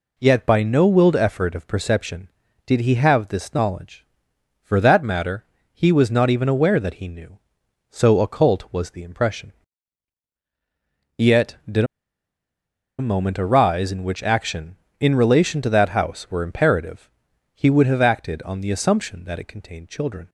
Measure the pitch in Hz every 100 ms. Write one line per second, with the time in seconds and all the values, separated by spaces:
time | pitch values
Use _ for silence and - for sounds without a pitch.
0 | _ _ 127 127 - 110 107 127 190 185
1 | 175 147 107 - 90 87 _ 104 - 107
2 | - 87 98 _ _ _ - 127 120 120
3 | 156 135 104 95 - - 110 85 92 -
4 | _ _ _ _ _ _ _ 98 117 190
5 | 127 90 87 98 _ _ _ _ 170 156
6 | 120 117 123 123 131 135 160 190 92 -
7 | 92 82 82 - _ _ _ _ _ -
8 | 117 104 104 - 151 95 - 92 85 90
9 | 87 87 117 - 101 _ _ _ _ _
10 | _ _ _ _ _ _ _ _ _ _
11 | _ - 117 117 113 - - 104 113 _
12 | _ _ _ _ _ _ _ _ _ -
13 | 127 98 95 95 95 131 104 85 98 95
14 | 92 92 104 113 - 85 80 92 _ _
15 | 143 135 117 135 180 151 123 107 101 101
16 | 85 - - 90 85 - 156 92 82 95
17 | _ _ _ _ _ _ 139 143 131 127
18 | 123 110 - 78 - 95 98 98 - 214
19 | - 87 87 85 - 107 - 82 82 -
20 | 147 92 85